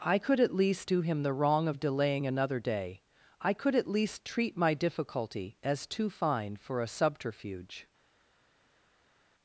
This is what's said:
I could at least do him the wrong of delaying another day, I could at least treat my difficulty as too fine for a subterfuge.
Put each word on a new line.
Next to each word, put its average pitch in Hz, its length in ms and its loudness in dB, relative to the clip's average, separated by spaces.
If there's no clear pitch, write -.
I 180 140 2
could 247 220 2
at 240 160 4
least 190 340 2
do 180 140 4
him 160 200 0
the 143 120 0
wrong 147 340 4
of 143 120 -2
delaying 139 460 2
another 135 340 0
day, 98 440 -4
I 196 140 0
could 262 220 0
at 262 120 2
least 214 380 -2
treat - 320 -2
my 165 160 2
difficulty 123 920 -4
as 143 220 -2
too 220 240 -4
fine 113 480 -2
for 127 240 -4
a 117 60 -2
subterfuge. 107 1000 -4